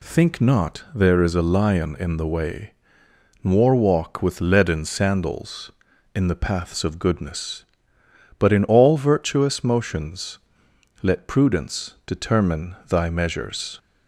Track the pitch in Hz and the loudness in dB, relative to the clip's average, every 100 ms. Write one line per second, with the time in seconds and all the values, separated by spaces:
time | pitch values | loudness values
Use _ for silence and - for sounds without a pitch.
0 | - - 170 - 120 127 78 - - 117 | -2 2 2 2 2 2 0 -8 -14 2
1 | 92 90 85 87 82 92 104 92 78 73 | 4 6 4 2 2 2 2 0 -2 -6
2 | 90 80 80 82 80 87 104 _ _ _ | -4 -4 -4 -4 -4 -8 -14 _ _ _
3 | _ _ _ _ 98 95 123 127 104 85 | _ _ _ _ 0 2 4 4 4 2
4 | 80 - 92 - 85 98 87 80 76 - | -2 -4 -4 -2 2 4 4 0 -4 -2
5 | 98 98 82 - - - - _ _ _ | -2 0 -4 -8 -12 -16 -18 _ _ _
6 | _ 104 92 85 - 95 87 - 82 82 | _ -2 -2 -2 -2 -4 -6 -6 -6 -2
7 | 92 82 73 - - - _ _ _ _ | -2 -2 -8 -12 -12 -14 _ _ _ _
8 | _ _ _ _ 101 101 101 113 135 156 | _ _ _ _ 2 4 6 6 6 4
9 | 139 147 - 143 139 - 127 120 - 82 | 0 0 0 -2 -2 -2 -2 -2 -4 -8
10 | 78 92 - - _ _ _ _ _ _ | -8 -12 -14 -16 _ _ _ _ _ _
11 | 95 87 - 135 139 90 58 - - _ | -2 -2 -2 2 2 0 -4 -12 -12 _
12 | - 90 - 113 95 78 87 87 - 87 | -10 -10 0 2 2 -2 -6 -16 -4 -2
13 | 85 85 85 - 50 - - - _ _ | 0 -2 -4 -4 -8 -10 -12 -14 _ _